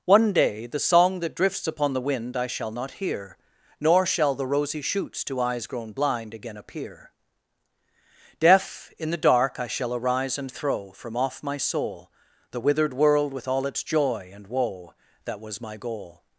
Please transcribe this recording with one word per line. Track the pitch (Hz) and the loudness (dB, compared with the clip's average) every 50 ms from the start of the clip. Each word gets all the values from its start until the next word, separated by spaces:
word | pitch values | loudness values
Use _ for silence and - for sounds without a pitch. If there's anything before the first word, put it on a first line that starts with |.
| _ | _
One | - 190 214 226 214 180 | 8 8 8 8 6 4
day | 170 143 120 104 107 117 | 4 4 4 2 -4 -8
the | 120 147 143 | -6 -4 -4
song | - - 180 170 175 185 190 180 | 0 4 6 6 6 6 2 -2
that | 165 156 139 | -6 -6 0
drifts | - 180 196 190 - - | 0 0 0 0 -2 -6
upon | 165 - - 147 143 135 | -6 -2 0 0 0 0
the | 131 | 0
wind, | 123 143 139 120 113 123 123 | 0 0 -2 -2 -2 -4 -4
I | 127 127 | -4 -4
shall | 120 - - 123 110 | -4 -4 -6 -6 -6
not | 110 120 127 139 - - | -4 -6 -8 -8 -8 -6
hear; | 196 175 135 104 98 95 - _ _ _ _ _ _ _ _ _ | -4 -4 -4 -4 -8 -12 -16 _ _ _ _ _ _ _ _ _
Nor | 147 156 170 185 185 | 2 4 6 6 4
shall | 175 - - 156 143 135 | 2 2 2 2 2 2
the | 123 135 | 0 -2
rosy | 127 139 147 147 143 - 151 | 0 0 0 0 -2 -4 -6
shoots | 139 - - 202 170 120 - - - | -6 -4 -2 -2 -4 -4 -6 -8 -6
to | - 135 127 | -4 -2 -2
eyes | 123 123 123 120 110 | 0 0 -2 -4 -6
grown | - 131 120 113 110 | -6 -6 -8 -8 -8
blind | 101 131 143 143 127 117 113 110 107 | -4 -2 0 0 0 -2 -6 -10 -12
Again | 107 104 117 104 | -10 -10 -10 -10
appear. | 107 - - - 160 131 104 90 87 - - _ _ _ _ _ _ _ _ _ _ _ _ _ _ _ _ _ _ _ _ _ _ - - _ _ | -12 -16 -12 -10 -8 -8 -8 -10 -16 -20 -20 _ _ _ _ _ _ _ _ _ _ _ _ _ _ _ _ _ _ _ _ _ _ -20 -20 _ _
Deaf, | 156 165 185 190 - - - - - - - | 8 8 8 8 6 -4 -14 -18 -18 -20 -12
in | - 165 156 | -8 -4 -4
the | 170 160 143 | -4 2 4
dark, | 156 127 123 131 131 - - | 4 6 6 2 0 -2 -6
I | 123 | -6
shall | 117 - - 131 120 123 | -6 -4 -4 -4 -2 -4
arise | 120 117 127 127 131 135 135 - - | -2 0 0 0 0 -2 -4 -4 -6
and | 139 131 | -8 -8
throw | - - - 143 127 107 98 98 | -8 -4 -2 -2 -2 -2 -4 -10
From | 92 - - 117 110 | -16 -12 -10 -6 -2
off | 120 131 135 - - - | -2 -2 -2 -4 -6 -6
my | 143 143 | -6 -4
soul, | 139 - - - 151 131 110 95 87 90 _ _ _ _ _ _ _ _ _ | -4 -4 -2 -2 -2 -2 -4 -6 -10 -16 _ _ _ _ _ _ _ _ _
The | - 123 | -8 0
withered | 113 143 143 151 156 147 131 | 2 2 2 4 2 0 2
world | 127 151 151 147 147 147 143 | 4 4 4 6 4 2 0
with | 135 131 - | -4 -6 -4
all | 131 131 135 135 | -2 -2 -2 -2
its | 139 117 - | -2 -4 -6
joy | - - 160 156 143 135 120 104 92 92 95 | -6 0 2 2 2 2 0 -4 -6 -12 -14
and | 104 101 | -16 -12
woe, | 95 120 131 127 110 95 90 87 87 _ _ _ _ _ _ _ | -4 0 0 0 0 -2 -8 -12 -16 _ _ _ _ _ _ _
That | 120 107 101 | -8 -8 -6
was | 110 107 104 - | -8 -10 -10 -8
my | 117 110 107 | -8 -10 -10
goal. | 107 120 120 113 107 95 87 85 _ _ _ _ | -8 -6 -6 -6 -6 -8 -12 -16 _ _ _ _